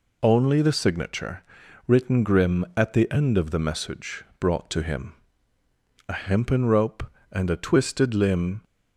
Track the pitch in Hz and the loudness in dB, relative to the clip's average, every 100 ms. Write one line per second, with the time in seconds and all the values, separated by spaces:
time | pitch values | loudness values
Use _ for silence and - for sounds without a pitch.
0 | _ _ 113 117 135 147 151 - 104 85 | _ _ 4 4 4 2 2 2 -2 -2
1 | - - - - _ - - - - 123 | -8 -10 -12 -14 _ -20 -20 -14 2 2
2 | - 127 104 98 90 90 90 - 110 117 | 4 0 4 4 4 0 -2 -2 0 2
3 | - 139 143 101 78 82 78 78 - - | 0 0 0 0 0 -4 -4 -6 -10 -12
4 | - - - _ 90 85 - 82 80 67 | -12 -16 -18 _ -2 -2 -4 -6 -4 -6
5 | 65 - _ _ _ _ _ _ _ _ | -8 -18 _ _ _ _ _ _ _ _
6 | - 90 - 101 120 127 120 107 110 - | -12 -12 -4 -2 0 0 2 2 0 -6
7 | - _ _ 98 92 85 - 156 - - | -14 _ _ -4 -2 -2 2 0 0 -2
8 | 135 107 98 90 87 101 _ _ _ | -2 2 0 0 -4 -6 _ _ _